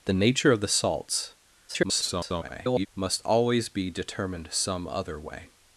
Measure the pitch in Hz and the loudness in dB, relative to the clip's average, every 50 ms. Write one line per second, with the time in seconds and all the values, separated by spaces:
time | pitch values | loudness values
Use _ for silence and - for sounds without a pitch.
0 | _ - 98 92 104 117 135 - - 156 123 104 104 - - - - 98 80 71 | _ 2 2 4 6 4 4 6 6 6 6 6 2 0 0 0 2 0 -2 -2
1 | - - - - - - - _ _ _ _ _ _ - - - - 95 - - | -4 -4 -4 -4 -4 -6 -14 _ _ _ _ _ _ -10 -2 -2 0 0 0 -2
2 | - - - 90 85 - 92 85 82 - - - 92 127 127 120 98 - - - | -2 -2 -2 -4 -2 -2 -4 -4 -4 -8 -12 -4 -2 0 0 0 0 -2 -4 -4
3 | 95 95 - - - - 107 117 120 120 120 120 110 - - 101 92 92 85 92 | -2 -2 -2 -2 2 4 4 4 4 4 2 2 0 0 -4 -2 -2 -2 -4 -4
4 | 85 - - - 101 92 92 85 82 82 - - - 101 92 90 87 87 - 87 | -6 -6 -4 -6 -4 -4 -6 -8 -10 -6 -4 -2 -2 -2 -2 -4 -4 -4 -4 -4
5 | 92 90 80 76 76 76 - - - - _ _ _ _ _ | -4 -4 -8 -10 -10 -12 -12 -12 -16 -18 _ _ _ _ _